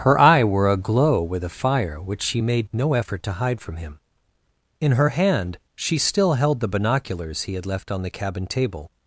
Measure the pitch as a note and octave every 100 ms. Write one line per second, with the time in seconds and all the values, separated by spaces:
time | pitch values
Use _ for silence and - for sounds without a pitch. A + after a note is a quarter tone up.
0 | C3 C#3+ C#3+ D#3+ A2 G2 G2 G2 F#2+ A2+
1 | D3+ G#2+ E2+ F2+ F2 - C3 C3+ F2+ D2+
2 | F#2 G#2 - A#2+ A2+ A#2+ A2 A2+ D3 B2+
3 | - G2 - F2+ B2+ A#2+ - E2 D#2+ D2
4 | _ _ _ _ _ _ _ _ D3+ B2+
5 | C#3+ C3 G3 C3+ F2+ F2 _ - - D#3+
6 | - - F#3+ C3 D3 C3+ A2+ G2 G#2+ C3+
7 | - F2 E2 D2+ - F#2 F#2 F#2+ - F#2+
8 | F#2 - G2 F#2+ F#2+ B2+ B2+ E2 D#2 _